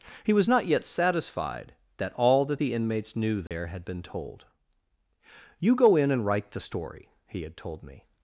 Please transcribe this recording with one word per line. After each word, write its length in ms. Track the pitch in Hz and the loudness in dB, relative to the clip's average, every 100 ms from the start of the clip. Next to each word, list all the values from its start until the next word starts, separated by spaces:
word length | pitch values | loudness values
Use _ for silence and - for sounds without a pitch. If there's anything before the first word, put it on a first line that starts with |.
| - - | -20 -6
He 100 | - | 2
was 160 | 208 190 | 4 4
not 200 | 247 185 | 2 4
yet 180 | 143 | 0
satisfied 880 | - - 175 175 - - 73 58 - _ _ - | 0 0 0 0 -4 -6 -6 -8 -14 _ _ -8
that 160 | 95 | -8
all 320 | - 123 135 | 2 4 4
that 160 | 143 143 | 2 -2
the 160 | 143 | -2
inmates 420 | 117 113 110 104 | -2 -2 -2 -4
knew 260 | 113 110 107 | -4 -2 -2
there 260 | 78 82 85 | -4 -8 -8
had 180 | 90 | -10
been 180 | 85 90 | -10 -10
told. 420 | - 92 69 - _ _ _ _ _ _ _ _ _ - - _ | -8 -10 -10 -14 _ _ _ _ _ _ _ _ _ -20 -20 _
"You 160 | 190 | 0
go 200 | 254 240 | 6 6
in 160 | 165 139 | 6 4
and 140 | 131 | 2
write 260 | 101 104 - | 2 0 -2
the 80 | 95 | -12
story," 520 | - 92 78 - - _ _ | -8 -8 -8 -14 -20 _ _
he 160 | 98 | -10
had 140 | 80 80 | -10 -12
told 260 | - 80 | -12 -12
me. 240 | 67 67 _ _ | -14 -20 _ _